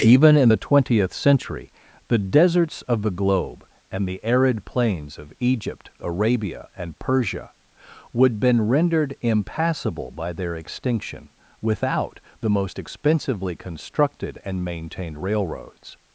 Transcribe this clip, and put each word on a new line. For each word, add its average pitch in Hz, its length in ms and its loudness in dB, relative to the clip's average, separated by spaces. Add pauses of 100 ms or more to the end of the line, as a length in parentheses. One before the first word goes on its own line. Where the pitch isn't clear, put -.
Even 135 340 8
in 135 140 6
the 110 80 6
twentieth 117 560 2
century, 98 640 0 (340)
the 120 100 2
deserts 160 680 2
of 113 180 -2
the 104 100 -2
globe 90 560 -2 (240)
and 98 160 -2
the 92 160 -6
arid 123 400 0
plains 95 540 -2
of 73 220 -16
Egypt, 123 500 -2 (100)
Arabia 92 720 -2
and 87 260 -10
Persia - 520 -2 (600)
would 120 260 2
been 120 260 2
rendered 156 540 0
impassable 110 920 -2
by 85 220 -6
their 87 240 -4
extinction, 98 720 -6 (320)
without 117 600 -2 (180)
the 110 100 -2
most 98 300 0
expensively 95 800 -2
constructed 90 880 -4
and 95 200 -4
maintained 82 600 -8
railroads. 90 760 -6 (180)